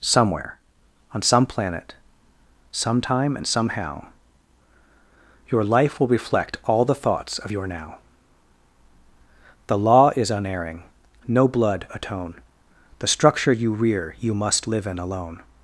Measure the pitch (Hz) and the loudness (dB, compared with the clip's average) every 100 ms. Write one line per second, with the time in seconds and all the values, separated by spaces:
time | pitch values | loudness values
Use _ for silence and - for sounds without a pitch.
0 | - 127 110 78 55 - _ _ _ _ | 2 4 4 0 -8 -16 _ _ _ _
1 | _ 107 - 123 131 - 95 85 - - | _ -4 4 4 4 0 -4 -6 -10 -20
2 | _ _ _ _ _ _ _ - 117 120 | _ _ _ _ _ _ _ -6 0 0
3 | - 127 143 123 - 117 113 - 82 73 | 0 0 0 -2 -2 -2 -2 -4 -8 -10
4 | - _ _ _ _ _ _ _ _ _ | -16 _ _ _ _ _ _ _ _ _
5 | _ _ _ _ - 117 104 117 143 - | _ _ _ _ -2 0 4 2 2 0
6 | 127 117 - 101 85 - - 110 123 135 | 2 2 2 -2 -2 -6 -2 2 2 0
7 | 120 90 - - 92 101 95 85 78 - | 0 -2 -4 -12 -8 -6 -6 -8 -12 -18
8 | _ _ _ _ _ _ _ _ _ _ | _ _ _ _ _ _ _ _ _ _
9 | _ _ _ - - _ - 101 107 123 | _ _ _ -20 -20 _ -4 0 6 8
10 | 143 135 110 104 98 92 82 85 - _ | 6 4 -2 -2 -4 -6 -6 -10 -18 _
11 | _ _ - 120 131 120 110 95 - - | _ _ 0 4 4 4 0 0 -6 -12
12 | - 98 85 85 - _ _ _ _ - | -10 -8 -10 -14 -20 _ _ _ _ -8
13 | 123 - 151 - - 117 117 107 113 101 | -4 4 4 4 0 0 0 0 0 0
14 | 80 - 113 104 104 - - 110 98 90 | -6 -6 -4 -2 -2 -2 -2 -4 -4 -6
15 | 90 95 85 82 - _ | -6 -8 -10 -14 -20 _